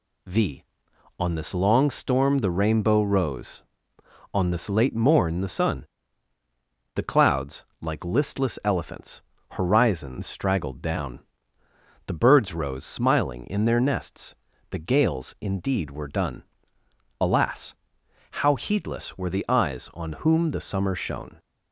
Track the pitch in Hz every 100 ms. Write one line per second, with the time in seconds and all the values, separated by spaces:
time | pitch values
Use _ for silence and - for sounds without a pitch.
0 | _ _ - 95 95 69 _ _ _ _
1 | _ - 90 80 78 90 98 120 143 -
2 | - 127 139 139 101 87 104 110 107 107
3 | 104 98 80 64 55 - _ _ _ _
4 | _ - - 101 90 85 - 101 127 113
5 | 117 160 85 85 95 - 180 69 - _
6 | _ _ _ _ _ _ _ _ _ -
7 | - 151 135 69 69 - _ _ - 80
8 | 87 107 147 - 135 - 107 92 - -
9 | - - _ _ _ - 90 107 120 85
10 | 71 64 - - 95 95 78 65 82 80
11 | 69 62 _ _ _ _ _ _ _ _
12 | - 82 120 143 107 82 71 67 - -
13 | 123 139 78 62 58 101 113 120 135 113
14 | - - - - _ _ _ 90 80 135
15 | 107 67 64 - 104 95 135 123 73 71
16 | 73 98 85 58 - _ _ _ _ _
17 | _ _ 90 123 - - - - _ _
18 | _ _ _ - 143 135 - 208 - 67
19 | - - 92 95 - 123 82 65 - 80
20 | 82 76 156 160 165 90 - 98 98 92
21 | - 64 53 80 _ _ _